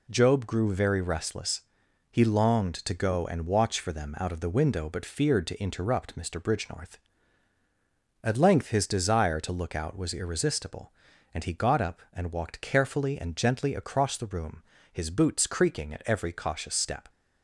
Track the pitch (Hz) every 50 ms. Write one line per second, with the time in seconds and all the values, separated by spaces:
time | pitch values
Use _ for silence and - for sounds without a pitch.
0 | _ - 104 117 120 127 139 139 117 - 113 113 110 104 95 90 104 101 101 95
1 | 90 87 82 78 - - - - 90 - - - _ _ _ _ _ _ _ _
2 | _ _ _ 120 117 113 104 104 107 113 117 113 98 90 85 - - - 98 -
3 | 101 95 92 87 82 - 87 85 80 85 95 107 113 113 - - - 92 80 78
4 | 76 73 73 - 92 90 85 78 87 85 90 123 156 147 113 82 78 78 - 90
5 | - - - - 143 151 139 98 82 - - - 104 92 - - 87 107 127 104
6 | - - - 90 85 - - 85 - 110 92 82 - - - 78 82 - - _
7 | _ _ _ _ _ _ _ _ _ _ _ _ _ _ _ _ _ _ _ _
8 | _ _ _ _ - 113 107 123 160 196 196 135 - - - 104 95 - 104 95
9 | 87 98 110 113 107 87 78 78 - - 90 87 87 80 - 78 78 82 - 95
10 | 92 85 90 76 92 85 85 80 - 151 - - - - - - - _ _ _
11 | _ _ _ _ _ _ _ 85 - 92 85 - 107 117 143 135 101 85 - _
12 | - _ _ - 87 85 85 85 85 - - - - - - 135 135 - - 147
13 | 139 135 143 - - 85 80 - - 117 131 - - 139 - - - - - 135
14 | 139 131 - - 123 101 - 85 80 78 - - _ _ _ _ _ _ _ -
15 | 82 80 87 107 160 139 - - - - - - 185 170 - - 76 76 76 -
16 | - - 110 - - 85 80 - - 82 76 - - - - - - - 71 -
17 | _ - _ _ _ _ _ _